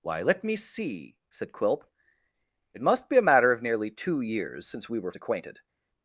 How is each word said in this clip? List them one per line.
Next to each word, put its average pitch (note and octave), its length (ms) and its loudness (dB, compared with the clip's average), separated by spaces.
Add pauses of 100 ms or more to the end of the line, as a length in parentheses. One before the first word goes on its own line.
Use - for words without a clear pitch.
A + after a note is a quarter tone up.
'Why, E2 200 -4
let F#3 200 2
me A3 120 -2
see,' A#2 720 -8
said - 220 -10
Quilp. A2+ 320 0 (880)
'It G2 80 -12
must F#3+ 280 2
be C#4 80 4
a G#3 120 6
matter B2 220 8
of A2+ 100 0
nearly A2 300 -2
two D3+ 300 -4
years F#2 440 -6
since - 240 -10
we A#2 100 -2
were F2+ 160 -6
acquainted. - 460 -6 (440)